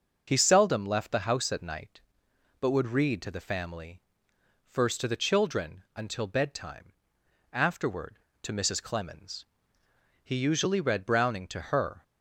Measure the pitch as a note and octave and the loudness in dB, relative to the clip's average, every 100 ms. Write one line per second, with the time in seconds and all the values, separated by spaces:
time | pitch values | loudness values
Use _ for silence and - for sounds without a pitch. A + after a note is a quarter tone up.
0 | _ _ - C3+ - F#3+ G#3 A#2+ G2 G#2 | _ _ -2 2 8 8 6 2 0 -2
1 | - A2 G2+ B2+ - G2 E2+ D#2 - - | 0 -4 0 0 0 -4 -6 -10 -12 -20
2 | _ _ _ _ _ _ A2+ C3+ B2 B2 | _ _ _ _ _ _ 2 2 2 2
3 | D3 G#2 - F2 - G2 F2 E2+ E2 F2 | 2 0 -4 -10 -4 -4 -4 -10 -12 -16
4 | _ _ _ _ _ _ _ - A#2+ - | _ _ _ _ _ _ _ 0 0 0
5 | B2 A2+ - G3+ G#3 A2+ D#2+ F#2 _ - | -4 -2 2 2 2 -2 -6 -12 _ -12
6 | A2 - G#2 B2+ C#3+ - - - - _ | -8 -6 -2 -2 -2 -6 -12 -14 -20 _
7 | _ _ _ _ _ A#2+ D#3+ - C#3 F2+ | _ _ _ _ _ 0 0 0 -4 -4
8 | D2+ - _ _ - G#2 G2 F#2+ - A2+ | -10 -16 _ _ -6 -2 -2 -2 -4 -4
9 | F2 D#2 - - - _ _ _ _ _ | -4 -12 -14 -16 -16 _ _ _ _ _
10 | _ _ - B2+ C3+ D#3 C3 G3 C3+ G#2 | _ _ -6 0 2 2 2 2 0 0
11 | F#2+ A#2 B2 G#2 F#2 - - C#3+ G2+ - | 2 2 2 -2 -8 -10 -2 0 0 -6
12 | _ _ | _ _